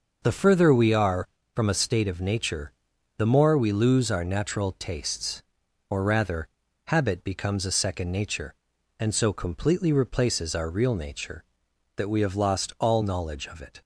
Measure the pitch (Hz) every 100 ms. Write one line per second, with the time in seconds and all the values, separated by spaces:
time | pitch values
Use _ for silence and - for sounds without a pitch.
0 | _ _ 120 - 196 185 170 123 113 110
1 | 101 90 - _ _ - 107 95 - 117
2 | 98 87 92 113 - 78 73 _ _ _
3 | _ - 107 135 151 156 110 101 123 131
4 | 113 92 87 98 104 - 98 - - 78
5 | - - - - _ _ _ _ _ 98
6 | 98 110 101 82 78 _ _ _ - 160
7 | 123 90 - 92 101 101 95 - 101 -
8 | 90 92 104 - 73 _ _ _ _ _
9 | 110 - 110 - 90 85 143 180 165 143
10 | 123 - 123 - 82 82 82 90 127 104
11 | 73 71 - 82 _ _ _ _ _ -
12 | 101 110 101 98 101 95 - - 117 113
13 | 104 90 80 73 - 80 69 -